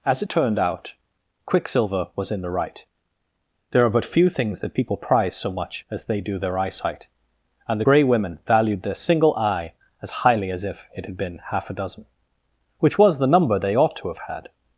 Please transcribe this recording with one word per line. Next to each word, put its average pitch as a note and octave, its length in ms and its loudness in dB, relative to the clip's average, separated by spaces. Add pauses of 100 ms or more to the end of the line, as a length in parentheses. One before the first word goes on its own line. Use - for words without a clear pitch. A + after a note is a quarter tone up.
As C#3 200 0
it G3+ 80 -4
turned A#2 280 2
out, F2+ 360 -2 (500)
Quicksilver G#2 720 0
was G2+ 160 -4
in G2+ 100 -4
the F2+ 80 -4
right. F2 360 -4 (840)
There B2 120 4
are A#2 60 4
but A2 160 0
few F3 240 2
things G#2+ 320 -4
that - 120 -8
people A2+ 220 -2
prize A2 400 0
so G2+ 160 -2
much - 400 -8
as G2+ 140 -8
they G#2 160 -2
do F#2+ 160 -4
their F#2 200 -2
eyesight; F#2 500 -4 (600)
and A2 140 -2
the A2 100 2
Gray C#3+ 160 6
Women G#2+ 420 0
valued A2 380 2
their G2 140 -4
single D#3+ 400 2
eye F#2+ 380 -2 (280)
as - 240 -8
highly G#2+ 240 2
as F#2 140 -4
if - 320 -10
it F2+ 100 -10
had F#2+ 100 -10
been F2+ 260 -8 (100)
half G2 180 -4
a F#2+ 40 -8
dozen, G2 320 -8 (760)
which - 180 2
was F#3 220 6
the C3+ 100 2
number C#3 300 4
they G2+ 160 0
ought D3 220 2
to - 100 -10
have E2 180 -8
had. D#2+ 220 -12 (300)